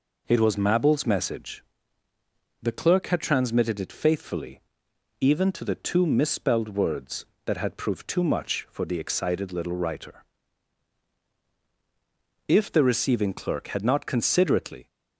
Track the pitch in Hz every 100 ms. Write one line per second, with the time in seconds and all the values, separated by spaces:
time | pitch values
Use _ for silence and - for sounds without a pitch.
0 | _ _ _ 120 110 101 101 113 143 151
1 | 117 98 - 69 - - _ _ _ _
2 | _ _ _ _ _ _ 113 - 165 185
3 | - 175 - 135 123 117 117 101 95 -
4 | 156 160 - 85 67 - _ _ _ _
5 | _ _ 135 151 190 - 110 92 - 180
6 | 175 120 151 - - 117 110 101 90 73
7 | 65 - - _ - 101 101 - - 95
8 | - 180 175 95 - - - - 85 87
9 | - - 90 90 98 87 85 90 85 76
10 | - - _ _ _ _ _ _ _ _
11 | _ _ _ _ _ _ _ _ _ _
12 | _ _ _ _ - 175 202 160 131 117
13 | - 120 101 - - 73 - 101 107 139
14 | - 123 - - 175 104 - 67 - _
15 | _